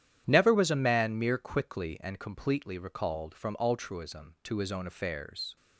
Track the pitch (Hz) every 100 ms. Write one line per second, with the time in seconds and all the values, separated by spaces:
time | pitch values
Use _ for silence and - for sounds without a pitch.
0 | _ _ - 147 208 214 165 143 127 117
1 | 110 110 117 123 - 143 - - 85 76
2 | 95 98 110 98 - 143 104 90 98 -
3 | 92 80 80 - 110 104 120 120 - 90
4 | 80 78 78 _ - 107 95 95 90 -
5 | 92 76 - - - - _